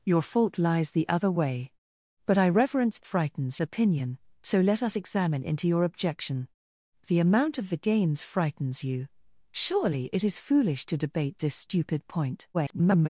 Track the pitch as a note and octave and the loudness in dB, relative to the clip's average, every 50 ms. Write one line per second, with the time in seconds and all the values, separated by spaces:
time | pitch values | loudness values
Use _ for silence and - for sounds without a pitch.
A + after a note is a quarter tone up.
0 | _ F#3+ F3 E3 D#3 - - A#3 A#3 F#3+ - - E3+ E3+ E3 E3 D#3+ - - D#3+ | _ 2 2 2 0 0 0 0 0 0 0 0 0 2 2 0 0 0 0 -2
1 | D#3+ - E3+ E3+ G3+ G3 F3 E3+ D#3 C3+ B2+ B2 B2+ - _ _ _ _ _ _ | 0 0 -2 0 0 0 0 0 -2 -2 -2 -6 -8 -10 _ _ _ _ _ _
2 | _ _ _ _ _ - G3 G3 F#3+ F3+ F3 G#3+ B3+ C#4 - C4+ B3 A3+ - - | _ _ _ _ _ 0 2 4 4 4 4 4 2 2 2 0 0 0 -2 -4
3 | - - - F3+ D#3+ D3 _ - C3+ B2+ C3 - E3 - - - A#3 G#3 E3+ C#3+ | -10 -4 -2 -2 -2 -2 _ -4 -6 -4 -2 -4 -4 -4 0 0 2 2 2 0
4 | C3 B2 B2+ - - - - _ - - - F#3+ F#3 G3 G#3 A3 B3 A3 - G#3+ | -2 -4 -8 -10 -14 -20 -20 _ -4 0 2 2 4 2 2 0 -2 -4 -4 -4
5 | F3+ - - G3+ F3+ E3 D3+ C3+ - - D3+ D3 - F3 E3+ E3+ F3 E3+ - - | -6 -4 -2 0 0 0 0 -2 -2 -4 -4 0 0 0 2 2 0 0 -2 -2
6 | - F3 D3+ - - - C3+ C3 C3 - _ _ _ _ _ _ _ _ _ _ | -4 -4 -2 -4 -6 -6 -6 -6 -6 -10 _ _ _ _ _ _ _ _ _ _
7 | _ - F3+ E3+ E3+ F3 G3 A#3 C#4+ D#4+ D4 C4+ G3+ F#3 E3+ D#3 - G#3+ A3 A3 | _ 0 2 4 4 4 4 4 2 0 -2 -4 -4 -6 -6 -4 -2 0 2 2
8 | F#3+ D#3+ D3 C#3+ - - - F#3+ E3 D3+ - - D3 C3 B2+ - - C3+ C3 B2+ | 2 0 0 -2 -6 -4 -2 -2 -2 -2 -2 -4 -6 -6 -4 -4 -6 -6 -6 -6
9 | C3 - _ - - - - - - _ - - - - F4+ G4+ F4+ G3 D3 C3 | -8 -10 _ -20 -20 -20 -20 -20 -20 _ -6 -4 -4 -2 0 0 0 0 -2 -2
10 | B2+ - - F#3 G3+ G#3 G3 - - - C#4+ D4 C4 F3+ C#3+ C3 - - E3+ C#3+ | -4 -4 -4 -2 -2 -2 -2 -4 -2 0 2 2 2 2 -2 -2 -4 -6 -4 -4
11 | D3+ D3 _ E3 D3 C#3 - - - D3 - - - - - F3+ D#3 - D#3+ D3 | -4 -4 _ -4 -4 -4 -4 -4 -4 -2 -2 -4 -6 -2 -2 -2 -2 0 -4 -6
12 | _ - - E3+ D3 C3 D3 - - _ - F3 D3 - - E3 E3+ F#3 G3 E3+ | _ -6 -4 -2 -2 -2 -4 -8 -12 _ -4 -4 -4 -2 0 2 2 4 4 4
13 | D#3 D3+ _ | 2 2 _